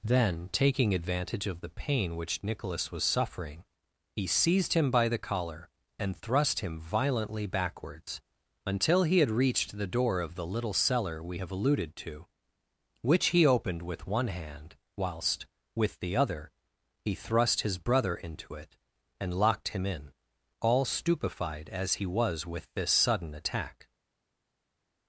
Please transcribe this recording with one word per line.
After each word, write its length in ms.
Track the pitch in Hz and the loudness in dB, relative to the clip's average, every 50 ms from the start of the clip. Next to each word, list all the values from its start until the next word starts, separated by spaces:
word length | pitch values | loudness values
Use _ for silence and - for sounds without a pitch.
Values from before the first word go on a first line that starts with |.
| - | 2
Then, 460 | 107 123 113 110 98 87 82 87 92 | 4 4 4 4 4 2 -2 -4 -4
taking 420 | - - 135 143 135 - 123 107 95 | 0 2 2 2 4 4 2 2 2
advantage 520 | 87 82 92 90 90 90 - - 98 - | 2 0 0 -2 -2 -2 -2 -4 -4 -2
of 160 | 98 90 85 | -4 -4 -4
the 80 | - 80 | -8 -10
pain 460 | - - - - 143 127 98 85 85 | -8 -8 -4 -2 0 0 0 -2 -2
which 280 | 82 82 - - - - | -4 -4 -4 -4 -4 -2
Nicholas 480 | 104 113 - - 95 87 82 - - | -4 -4 -2 -4 -4 -4 -4 -4 -6
was 120 | 87 80 - | -4 -4 -2
suffering, 600 | - - 127 127 - - - 82 76 76 82 - _ _ _ _ _ _ _ _ _ _ | 0 0 0 0 -2 -2 -6 -6 -6 -8 -12 -16 _ _ _ _ _ _ _ _ _ _
he 120 | 110 98 | -4 -2
seized 460 | 87 - - - 165 180 196 180 - - | 0 2 2 4 4 4 4 2 2 2
him 160 | 170 151 131 | 2 2 4
by 180 | 123 123 117 | 4 4 4
the 120 | 117 117 113 | 2 0 -2
collar, 500 | - - 104 92 87 85 78 80 - _ _ _ _ _ _ - | -2 -2 -2 -2 -2 -4 -8 -10 -14 _ _ _ _ _ _ -4
and 180 | 107 98 95 | -2 -2 -2
thrust 440 | - - 107 120 143 151 - - - | -4 -4 0 2 2 2 2 -2 -2
him 180 | - 87 80 80 | -2 -4 -4 -6
violently 680 | 82 80 87 110 131 143 131 113 110 - 107 107 104 | -6 -2 0 0 2 2 0 0 -2 -4 -4 -4 -4
backwards, 720 | 95 - 95 92 87 - - - 76 76 78 _ - - - _ _ _ _ _ _ _ _ _ | -2 -2 -2 -2 -2 -4 -8 -12 -12 -12 -12 _ -12 -12 -12 _ _ _ _ _ _ _ _ _
until 380 | 101 98 98 - - 165 185 185 | -2 -2 0 2 4 4 4 4
he 160 | 156 180 180 | 4 6 4
had 100 | 151 117 | 4 4
reached 480 | 107 117 135 131 120 - - - - | 4 4 4 4 2 0 -2 -2 -4
the 100 | 104 104 | -4 -4
door 320 | 95 95 120 127 120 95 90 | 0 0 2 2 2 2 0
of 140 | 85 80 85 | 0 -2 -4
the 120 | 92 85 | -4 -4
little 280 | 85 98 117 117 110 95 | -2 -2 -2 -2 -2 -2
cellar 480 | - - - 127 123 104 87 80 78 | 0 0 2 2 2 0 0 -2 -4
we 180 | 82 87 90 | -4 -6 -4
have 140 | 90 95 85 | -4 -4 -4
alluded 460 | 95 92 107 139 147 113 87 80 - | -2 0 2 4 4 2 0 -4 -6
to, 300 | - - 85 76 76 - _ _ _ _ _ _ _ _ _ _ _ _ _ _ _ | -10 -10 -10 -10 -10 -14 _ _ _ _ _ _ _ _ _ _ _ _ _ _ _
which 260 | - 120 151 - - | 2 2 4 4 4
he 180 | - - 175 165 | 4 4 6 6
opened 380 | 139 127 117 - - 87 82 | 6 6 4 2 -2 -2 -2
with 240 | 87 87 87 - - | -2 -4 -4 -4 -4
one 220 | 92 98 117 131 110 | -2 0 0 0 0
hand, 480 | 85 90 80 76 73 76 76 80 - _ _ _ _ | -2 -4 -6 -8 -10 -12 -14 -16 -18 _ _ _ _
whilst, 520 | - 95 90 82 82 - - - - - _ _ _ _ _ _ | -4 -2 -2 -2 -4 -4 -4 -4 -4 -8 _ _ _ _ _ _
with 240 | 113 110 104 - _ | 0 0 0 0 _
the 160 | 90 90 92 | -4 0 2
other, 360 | 117 139 107 85 76 78 - _ _ _ _ _ _ _ _ _ _ _ | 2 2 2 0 -6 -8 -14 _ _ _ _ _ _ _ _ _ _ _
he 100 | 110 95 | -2 -2
thrust 480 | - - - 113 117 120 117 - - | -2 -2 2 4 4 4 4 2 0
his 140 | - 104 92 | 0 -2 -4
brother 380 | 87 - 117 123 135 117 92 87 | -2 0 2 2 2 2 0 -2
into 400 | - - 85 82 - - - 76 | -4 -6 -8 -8 -10 -10 -12 -10
it, 220 | 76 76 - - _ _ _ _ _ _ _ _ _ | -10 -10 -14 -18 _ _ _ _ _ _ _ _ _
and 160 | 101 90 87 | -4 -2 2
locked 340 | 92 104 110 101 - _ - | 4 4 4 2 0 _ -4
him 160 | - 98 92 | -2 -2 -2
in, 280 | 98 90 73 71 69 _ _ _ _ _ _ _ _ _ _ | 0 -2 -4 -8 -14 _ _ _ _ _ _ _ _ _ _
all 240 | - 113 120 131 135 | 2 2 4 2 2
stupefied 840 | - - - - 165 170 151 - 95 - - 87 82 76 76 80 - | 0 -4 -2 0 0 0 2 0 -4 -2 -2 -4 -4 -4 -8 -8 -6
as 260 | 107 92 95 95 - | -4 -2 -2 -2 0
he 120 | - 101 | -2 -2
was 400 | 90 90 107 120 101 82 80 - | 0 2 2 2 2 0 -2 -4
with 220 | 85 85 82 - _ _ | -4 -6 -6 -6 _ _
this 160 | 101 87 - | -4 0 0
sudden 440 | - - - 123 117 95 87 78 73 | 2 2 2 2 0 0 -2 -6 -8
attack. 520 | 73 - - - 113 80 67 - _ - _ _ _ _ _ _ _ _ _ _ _ _ _ _ _ _ _ _ _ _ _ _ _ _ | -6 -6 -4 -4 -4 -4 -6 -10 _ -20 _ _ _ _ _ _ _ _ _ _ _ _ _ _ _ _ _ _ _ _ _ _ _ _